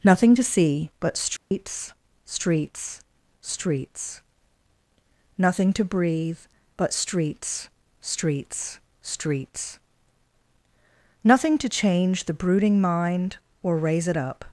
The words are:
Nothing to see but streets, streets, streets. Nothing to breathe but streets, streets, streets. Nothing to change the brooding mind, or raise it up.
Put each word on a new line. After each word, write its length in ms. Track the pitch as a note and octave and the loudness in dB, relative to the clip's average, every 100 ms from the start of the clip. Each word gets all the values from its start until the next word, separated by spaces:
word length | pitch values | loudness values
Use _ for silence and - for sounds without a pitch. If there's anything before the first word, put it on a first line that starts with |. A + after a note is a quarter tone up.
Nothing 300 | G3+ F#3 A#3 | 6 6 6
to 80 | A#3+ | 6
see 480 | - - D#3+ C#3+ D#3 _ | 4 2 2 0 -6 _
but 160 | E3 - | -6 -4
streets, 720 | - - _ G3 - - - - _ _ | -8 -8 _ -6 -6 -14 -16 -20 _ _
streets, 760 | - - F3 D#3+ D3+ - - - _ _ _ _ | -14 -6 0 0 -2 -10 -14 -14 _ _ _ _
streets. 800 | - - F#3 C#3 C3 - - - _ _ _ _ _ _ _ _ _ _ _ - | -12 -6 -2 -2 -4 -12 -14 -16 _ _ _ _ _ _ _ _ _ _ _ 0
Nothing 360 | F#3 F3+ F#3+ | 0 2 0
to 100 | G3 | 2
breathe 540 | F#3+ F#3 F3 D#3+ E3 E3 - _ _ - | -2 0 0 0 -4 -8 -14 _ _ -4
but 160 | F3+ | -4
streets, 760 | - - F#3 D#3 - - - - _ _ _ | -2 -4 -2 -2 -4 -10 -10 -12 _ _ _
streets, 800 | - - E3 C#3+ - - - - _ _ | -10 -4 -2 -2 -6 -12 -12 -14 _ _
streets. 760 | - - D#3 C#3 C3+ - - - _ _ _ _ _ _ _ _ _ _ _ _ _ _ | -12 -8 -4 -4 -6 -12 -12 -14 _ _ _ _ _ _ _ _ _ _ _ _ _ _
Nothing 360 | G#3+ B3+ D#4+ D#4 | 4 6 4 0
to 100 | A#3+ | 0
change 580 | - G#3 F3 F#3 F#3 | 0 2 2 2 0
the 80 | - | -4
brooding 460 | D#3 F3+ F#3+ G#3 G3+ | -2 0 2 4 4
mind, 600 | F#3 E3+ F3 F3+ F3+ - _ _ | 2 0 0 -2 -4 -8 _ _
or 160 | F#3 E3 | -2 0
raise 300 | D#3 D#3+ E3+ | 0 0 0
it 80 | |
up. 300 | E3 C3 - - | -2 -4 -10 -14